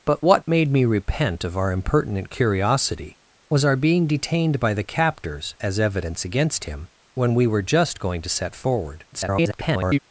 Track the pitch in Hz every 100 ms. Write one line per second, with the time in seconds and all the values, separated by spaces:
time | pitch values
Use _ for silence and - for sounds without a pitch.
0 | - 147 160 196 - 165 156 135 123 107
1 | - - 135 85 87 90 95 92 - 151
2 | - 98 92 - 110 95 101 135 - 98
3 | 82 - _ _ _ 147 143 135 156 175
4 | 160 147 - 170 160 139 113 104 - -
5 | 160 - 82 73 - - 104 98 107 98
6 | 82 82 90 117 156 - - 73 80 _
7 | _ - 123 120 123 107 95 156 165 -
8 | 92 87 85 - 87 - 131 120 78 80
9 | - - 92 95 165 - - 110 92 269
10 | _